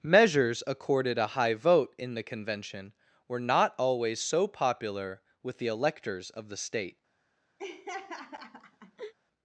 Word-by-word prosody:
Measures 150 - +6
accorded 130 -3 0
a 110 - +2
high 115 +2 +1
vote 170 +11 +4
in 125 -1 -8
the 110 - -5
convention 105 -3 -8 0.4
were 125 0 -5
not 125 +1 +3
always 120 -3 0
so 200 - +1
popular 100 - -3 0.2
with 125 0 -9
the 120 - -3
electors 110 - -3
of 110 -2 -14
the 100 - -12
State. - - -5
120 Hz, 120 wpm, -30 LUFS, 105-130 Hz, 0.4 s, Measures